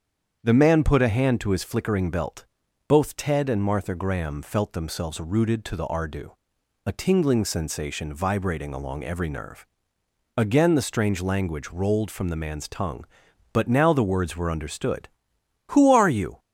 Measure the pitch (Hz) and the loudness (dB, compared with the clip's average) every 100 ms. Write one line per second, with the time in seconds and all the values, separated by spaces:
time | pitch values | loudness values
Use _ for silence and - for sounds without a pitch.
0 | _ _ _ _ 113 120 151 160 - 143 | _ _ _ _ 4 6 6 6 4 4
1 | 123 110 135 117 104 92 - 120 - 101 | 2 2 0 0 0 -2 -2 -4 -2 -2
2 | 90 85 76 - _ _ _ _ _ 151 | 0 -2 -6 -10 _ _ _ _ _ 2
3 | 139 - 147 143 139 104 101 104 98 87 | 2 -6 -2 -2 0 0 0 0 -2 -4
4 | 95 92 78 73 - 107 104 90 80 - | -2 -2 -2 -6 -4 -2 -2 -4 -6 -6
5 | 85 - 82 107 113 117 - 87 78 82 | -8 -8 -2 0 0 -2 -4 -8 -4 -4
6 | 80 - - _ _ _ _ _ - - | -6 -8 -14 _ _ _ _ _ -8 -4
7 | - 190 147 120 98 87 76 - 73 - | 0 2 4 2 0 -4 -4 -6 -6 -6
8 | 76 73 92 101 92 78 73 67 69 71 | -8 -4 -2 0 -2 -4 -6 -8 -8 -8
9 | - 87 - 139 52 - _ _ _ _ | -6 -4 -4 -6 -12 -16 _ _ _ _
10 | _ _ _ - 107 135 170 156 - - | _ _ _ -4 2 4 6 4 0 0
11 | 104 90 92 98 95 76 - 87 98 107 | 0 0 -2 -2 -2 -6 -8 -4 0 0
12 | 107 - 92 80 78 76 - - 92 62 | -2 -4 -4 -4 -6 -8 -10 -6 -6 -6
13 | - _ _ _ _ - - 127 165 143 | -14 _ _ _ _ -2 0 2 4 4
14 | 98 95 87 - 85 80 76 - 127 - | 2 0 -2 -4 -4 -4 -6 -6 -6 -6
15 | - _ _ _ _ _ _ 285 277 254 | -10 _ _ _ _ _ _ 4 8 6
16 | 196 110 71 - _ | 6 2 -2 -8 _